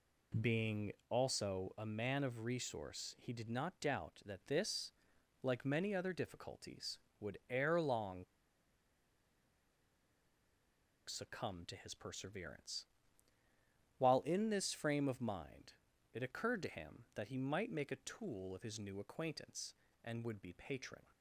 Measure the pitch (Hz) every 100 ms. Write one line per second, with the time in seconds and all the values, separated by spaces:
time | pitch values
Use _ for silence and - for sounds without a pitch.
0 | _ _ _ 113 117 113 110 107 104 -
1 | _ 117 131 - 101 95 95 - 110 107
2 | 123 139 135 117 113 127 - 85 69 -
3 | - - - 117 113 120 165 - 147 117
4 | 78 - 101 98 - 143 220 - - _
5 | _ - _ _ 131 127 135 147 202 190
6 | 185 165 120 - - - - - - -
7 | _ _ 104 90 - 127 147 170 151 117
8 | 101 92 92 _ _ _ _ _ _ _
9 | _ _ _ _ _ _ _ _ _ _
10 | _ _ _ _ _ _ _ _ _ _
11 | - - - - 113 90 85 - - -
12 | - - 92 98 80 - - - - _
13 | _ - _ _ _ _ _ _ _ _
14 | 127 127 143 185 220 202 - - 151 147
15 | 139 127 117 95 71 - - - _ _
16 | _ - 127 - 226 233 135 - 78 -
17 | - - 107 131 135 156 202 147 139 131
18 | - - 214 101 92 95 113 107 101 98
19 | 98 - 165 - - - - - _ _
20 | 117 117 117 104 90 - - 135 - -
21 | - _